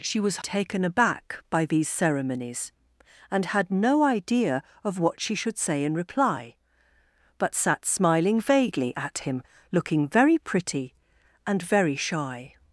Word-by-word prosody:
She 220 Hz, -, -1 dB
was 205 Hz, -3 st, 0 dB
taken 200 Hz, -1 st, -3 dB
aback 225 Hz, +7 st, +1 dB
by 165 Hz, -2 st, +1 dB
these 155 Hz, -1 st, +1 dB
ceremonies, 130 Hz, -, -2 dB, 0.6 s
and 195 Hz, 0 st, 0 dB
had 200 Hz, 0 st, 0 dB
no 250 Hz, +10 st, +3 dB
idea 235 Hz, -, +1 dB, 0.2 s
of 200 Hz, -3 st, -3 dB
what 170 Hz, -1 st, 0 dB
she 220 Hz, -, -2 dB
should 220 Hz, +3 st, -3 dB
say 145 Hz, -5 st, 0 dB
in 150 Hz, +1 st, -1 dB
reply, 175 Hz, -, -1 dB, 0.8 s
but -, -, -1 dB
sat -, -, +1 dB
smiling 175 Hz, +5 st, +3 dB
vaguely 225 Hz, -, +2 dB
at 140 Hz, 0 st, -5 dB
him, 130 Hz, -3 st, -5 dB, 0.3 s
looking 160 Hz, -4 st, +1 dB
very 275 Hz, -, +6 dB
pretty 150 Hz, -, -3 dB, 0.5 s
and 200 Hz, -3 st, 0 dB
very 175 Hz, -5 st, +2 dB
shy. 135 Hz, -4 st, -4 dB
175 Hz, 140 wpm, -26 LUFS, 145-210 Hz, 0.8 s, very